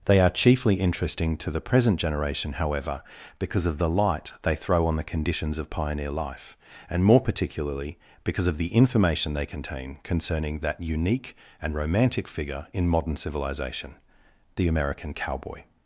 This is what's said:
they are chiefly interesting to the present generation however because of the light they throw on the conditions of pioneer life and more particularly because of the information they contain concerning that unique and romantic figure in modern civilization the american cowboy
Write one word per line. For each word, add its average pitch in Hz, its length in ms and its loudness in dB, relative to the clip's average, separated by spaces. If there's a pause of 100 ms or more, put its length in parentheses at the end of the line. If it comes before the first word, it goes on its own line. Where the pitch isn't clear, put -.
they 98 140 6
are 90 120 6
chiefly 123 440 4
interesting 85 640 0
to - 140 -6
the 78 100 -4
present 120 380 2
generation 73 540 -4
however 73 500 -4 (340)
because 87 300 -2
of 78 100 0
the 82 120 0
light 90 520 0
they 80 140 0
throw 85 320 2
on 80 80 0
the 78 80 -2
conditions 78 560 -2
of 76 100 -8
pioneer 73 400 -4
life 71 480 -8 (320)
and 90 160 2
more 117 160 8
particularly 73 800 -4 (240)
because 90 240 -2
of 82 100 0
the 85 160 -2
information 101 600 4
they 71 120 -2
contain 67 560 -10
concerning 78 580 0
that 76 220 -4
unique 85 540 -2 (260)
and 78 140 -4
romantic 95 520 0
figure 69 460 -8
in 90 140 2
modern 82 280 2
civilization 69 800 -6 (600)
the 90 120 2
american 76 460 -2
cowboy - 500 -8 (220)